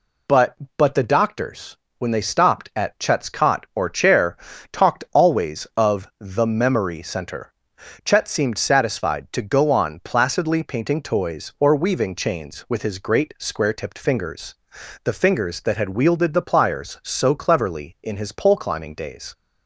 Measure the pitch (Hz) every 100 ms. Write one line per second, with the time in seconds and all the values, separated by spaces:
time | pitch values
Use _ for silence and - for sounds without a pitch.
0 | _ _ - 139 123 _ 143 - 147 143
1 | 113 143 202 - 90 - - - _ _
2 | 120 113 - - 175 107 - - 101 _
3 | - 120 - - 147 101 - - 90 -
4 | 190 147 87 - - - - - 185 -
5 | - - 175 117 82 78 - - 107 101
6 | 98 _ 101 95 113 110 123 123 92 82
7 | 85 95 90 71 - _ _ _ - -
8 | - 214 - - 135 107 - 139 113 -
9 | 85 73 69 - 104 135 151 120 80 78
10 | - 120 131 - 156 160 156 120 110 151
11 | - 110 87 78 - _ 143 147 190 151
12 | 98 90 - 87 73 - - 113 107 92
13 | - 113 156 - - - 104 - 98 -
14 | - 123 82 73 - - _ - - -
15 | - - 185 160 90 - - 104 98 95
16 | 151 170 170 165 - 165 110 71 - -
17 | - - 135 143 - 160 101 80 76 _
18 | 110 101 104 - 196 202 - 80 78 78
19 | 76 62 - - _ _